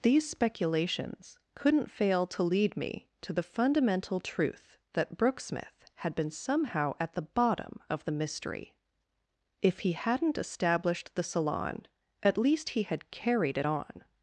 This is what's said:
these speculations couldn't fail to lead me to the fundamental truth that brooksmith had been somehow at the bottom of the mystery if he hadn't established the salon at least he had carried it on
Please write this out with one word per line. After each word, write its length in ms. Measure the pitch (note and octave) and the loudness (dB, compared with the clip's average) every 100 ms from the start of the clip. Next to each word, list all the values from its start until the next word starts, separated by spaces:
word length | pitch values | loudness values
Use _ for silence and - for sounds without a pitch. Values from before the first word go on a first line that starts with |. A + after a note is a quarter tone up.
these 280 | A#3 D4 D4+ | 6 4 2
speculations 1080 | - A3+ - E3 D#3+ F3 - - - - - _ | 0 0 0 0 0 0 -4 -6 -8 -16 -20 _
couldn't 380 | - C#4+ D4+ - | 0 2 4 0
fail 340 | - G3+ F#3 F3+ | 0 2 2 0
to 160 | - | 0
lead 320 | F3 F#3 G#3+ | 2 4 2
me 320 | - C3 - _ _ | 0 -6 -6 _ _
to 120 | - | -4
the 100 | F3 | -4
fundamental 760 | E3 - B3+ D4 B3 F#3 - F#3 | -2 0 2 4 4 2 0 -4
truth 580 | - - D#3 - _ _ _ | -4 0 0 0 _ _ _
that 240 | - - - | -4 -4 0
brooksmith 680 | A#3+ C4 - B2+ - _ - | 0 0 -8 -8 -8 _ -20
had 200 | - E3+ | -6 -4
been 160 | D3+ D#3 | -2 -4
somehow 640 | - - D4+ C#4 D#3+ D3 - | -4 -2 0 0 0 -2 -2
at 140 | E3 | -4
the 80 | - | -4
bottom 580 | D#3 - A#3+ - - - _ | -2 2 2 2 -4 -14 _
of 160 | D#3 | -4
the 60 | - | -2
mystery 640 | D3+ D#3 - - - - _ _ _ _ _ _ _ _ _ | -2 -2 -4 -6 -8 -10 _ _ _ _ _ _ _ _ _
if 180 | F#3+ - | 0 2
he 120 | F#3 | -2
hadn't 460 | E3 A3+ B3+ E4 - | -2 -2 0 0 -2
established 760 | - - E3+ E3+ F3 F3 - | -6 -2 0 2 0 -2 -6
the 80 | - | -6
salon 600 | E3 F3 D3+ F#2 - - - _ _ _ | -2 0 0 -2 -4 -6 -12 _ _ _
at 140 | G3+ G3 | 0 4
least 320 | C4 D#4 - | 2 2 -2
he 140 | - | -4
had 260 | G3+ D3+ - | -2 -4 -6
carried 460 | - A#3+ A#3+ D3 C#3 | -6 -2 0 0 0
it 100 | |
on 380 | D3 D3+ - - _ _ | -2 -2 -6 -16 _ _